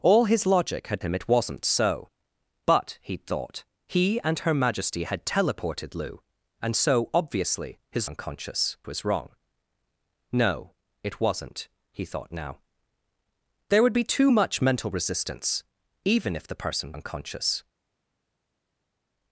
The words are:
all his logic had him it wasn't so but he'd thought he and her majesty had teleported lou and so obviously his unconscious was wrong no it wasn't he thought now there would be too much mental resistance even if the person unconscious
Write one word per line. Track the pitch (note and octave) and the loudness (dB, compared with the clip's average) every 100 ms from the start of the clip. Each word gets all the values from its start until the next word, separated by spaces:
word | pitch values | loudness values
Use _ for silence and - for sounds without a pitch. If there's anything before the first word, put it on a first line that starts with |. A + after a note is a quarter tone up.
all | D#3+ A3 | 8 6
his | A3 A3 | 6 4
logic | F#3 F#3 E3 F2 - | 4 2 2 -6 -4
had | G#2 | -2
him | E2+ | 0
it | F2+ - | -2 4
wasn't | A#2+ - C2 | 2 2 -4
so | - - A2 D#2+ - _ _ _ _ _ - | -2 2 2 0 -6 _ _ _ _ _ 2
but | D#3 - - | 2 2 -16
he'd | - F#2 - | -8 -8 -4
thought | D#2 B1 - _ _ _ | -6 -4 -14 _ _ _
he | F3+ F#3 A3+ | 0 2 0
and | D#3+ D#3+ | -2 0
her | E3+ | 0
majesty | D3 B2+ G#2 - E2+ | 2 2 0 -4 -4
had | E2 G2 | -4 -4
teleported | - G3 F3 - E2+ - D2+ | -2 0 0 -2 -6 -6 -8
lou | E2+ C#2+ - _ _ _ _ | -6 -8 -10 _ _ _ _
and | A2+ | -2
so | A2 - B2 A#2 | 0 2 2 2
obviously | E3 E3 G2+ F2 - C#2 - _ | -2 0 -2 -2 -4 -6 -12 _
his | A#2+ | -6
unconscious | G#2+ D2+ - C#2+ - - - - - | -6 -8 -8 -8 -8 -4 -4 -6 -10
was | C#2+ | -6
wrong | G2+ F#2 - _ _ _ _ _ _ _ _ _ _ | -2 -2 -4 _ _ _ _ _ _ _ _ _ _
no | B2 A2 C#2+ - _ _ _ | 2 2 0 -8 _ _ _
it | G#2 - | -8 0
wasn't | A2 F#2+ C#2+ - - _ _ | 0 0 -8 -12 -16 _ _
he | - | -10
thought | F2+ D2+ - | -6 -6 -8
now | E2 D2 C2+ _ _ _ _ _ _ _ _ _ _ _ | -8 -8 -12 _ _ _ _ _ _ _ _ _ _ _
there | G#3 | 4
would | B3 | 4
be | A3+ | 2
too | - - C#4 | 0 4 6
much | A#3 F#3+ - | 6 2 2
mental | C3 B2+ G#2+ | 2 2 -2
resistance | F2+ - F2+ - C#2 - - _ _ _ _ | -2 -2 -4 -4 -6 -4 -6 _ _ _ _
even | G3 A3+ G#2+ D#2+ | 0 2 0 -4
if | - | -6
the | F2 | -6
person | E2 - C#2+ | -6 -6 -8
unconscious | D2+ - D2+ - - - - _ _ _ _ _ _ _ _ _ _ _ _ _ _ _ _ _ | -10 -8 -10 -8 -6 -4 -4 _ _ _ _ _ _ _ _ _ _ _ _ _ _ _ _ _